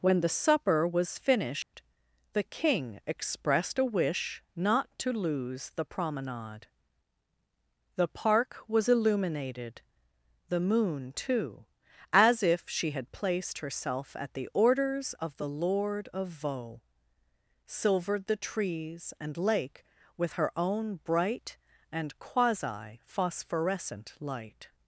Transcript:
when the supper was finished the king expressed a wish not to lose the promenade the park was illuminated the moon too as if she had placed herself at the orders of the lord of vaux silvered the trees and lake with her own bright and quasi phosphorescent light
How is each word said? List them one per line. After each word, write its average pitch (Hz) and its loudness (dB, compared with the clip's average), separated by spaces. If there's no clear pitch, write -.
when 185 4
the 165 2
supper 175 4
was 175 0
finished - 0
the 208 2
king 139 0
expressed - -2
a 262 4
wish 180 0
not 208 2
to 254 -2
lose 139 -4
the 160 -2
promenade 131 -6
the 175 2
park - 0
was 220 2
illuminated 165 0
the 175 0
moon 175 0
too 160 -2
as 220 8
if 175 4
she - -2
had 135 -6
placed 185 -4
herself 135 -6
at - -8
the 131 -6
orders 269 2
of 160 -4
the 147 -4
lord 196 -2
of 190 -4
vaux 135 -6
silvered 196 0
the 214 0
trees 165 -6
and 151 -6
lake 175 -2
with 170 -2
her - 0
own 196 -2
bright 175 0
and 156 -4
quasi 117 -2
phosphorescent 170 -4
light 123 -10